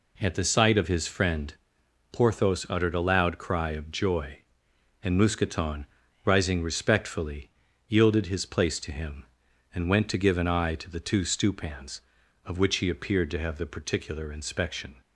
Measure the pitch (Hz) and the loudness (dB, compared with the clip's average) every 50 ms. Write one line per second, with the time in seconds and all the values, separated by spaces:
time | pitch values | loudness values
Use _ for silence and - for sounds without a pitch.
0 | _ _ _ - 110 92 87 - 92 - - 120 113 110 107 104 87 85 90 82 | _ _ _ -2 -2 -2 0 0 -2 2 4 6 6 6 6 4 4 2 0 0
1 | - - - - 98 90 80 78 73 73 - _ _ _ _ _ _ _ _ _ | -2 -6 -2 0 0 2 2 -2 -6 -8 -12 _ _ _ _ _ _ _ _ _
2 | _ _ - - 123 113 104 - 107 98 92 90 - - 95 90 90 87 80 87 | _ _ 0 4 4 4 4 4 2 2 2 0 -4 -4 -2 -2 0 0 0 0
3 | 87 92 92 92 87 87 82 - - - 95 85 82 80 78 76 76 80 - - | 2 4 4 4 4 2 0 -4 -6 -4 -2 -2 -2 -2 -4 -6 -8 -8 -6 -2
4 | 104 95 90 82 76 71 73 - _ _ _ _ _ _ _ _ _ _ _ _ | 0 0 0 -2 -4 -6 -14 -18 _ _ _ _ _ _ _ _ _ _ _ _
5 | - 95 90 92 107 107 - - 104 - - - 82 78 73 73 73 _ _ _ | -4 0 4 4 4 2 2 0 -4 -2 -2 -4 -4 -4 -4 -8 -10 _ _ _
6 | _ _ _ _ _ 107 95 98 90 90 92 87 82 82 - - - - 110 104 | _ _ _ _ _ 4 4 4 4 2 0 0 -2 -2 -4 -2 2 2 2 2
7 | - - - 95 80 76 73 73 - _ _ _ _ _ _ _ _ _ 104 107 | 2 -4 -6 -6 -6 -6 -8 -10 -12 _ _ _ _ _ _ _ _ _ 4 6
8 | 113 110 104 110 98 87 98 90 - - - - 92 82 - - - - 73 73 | 6 6 6 2 0 0 -4 -6 -6 -4 0 0 0 0 0 -6 -10 -8 -8 -8
9 | 80 76 73 71 - _ _ _ _ _ _ _ _ _ - 87 87 87 98 107 | -8 -8 -10 -14 -18 _ _ _ _ _ _ _ _ _ -6 -4 0 2 2 2
10 | 104 - - 95 95 98 90 90 87 87 87 87 85 82 80 78 - 87 85 85 | 2 0 -2 2 2 2 4 4 2 2 2 0 0 -2 -4 -6 -8 -10 -10 -8
11 | - - - 101 87 - - - - 101 95 - - 82 76 - 67 67 - - | -4 0 0 0 0 0 -2 0 0 -2 0 -2 -8 -10 -10 -12 -14 -14 -16 -16
12 | _ _ _ _ _ _ _ _ _ - 87 90 98 95 - - 101 87 85 - | _ _ _ _ _ _ _ _ _ -10 0 0 2 2 2 0 0 -2 -2 -4
13 | - - 101 92 85 73 87 80 80 82 78 76 85 - - 85 - - - 98 | -2 0 0 0 0 0 -2 -4 -4 -4 -4 -6 -8 -8 -8 -12 -6 -4 -4 -4
14 | - - 80 78 78 76 76 76 76 - - - 87 82 - - - 67 - - | -4 -8 -8 -8 -8 -8 -8 -10 -10 -6 -4 -4 -4 -4 -6 -12 -12 -14 -16 -20
15 | _ _ _ | _ _ _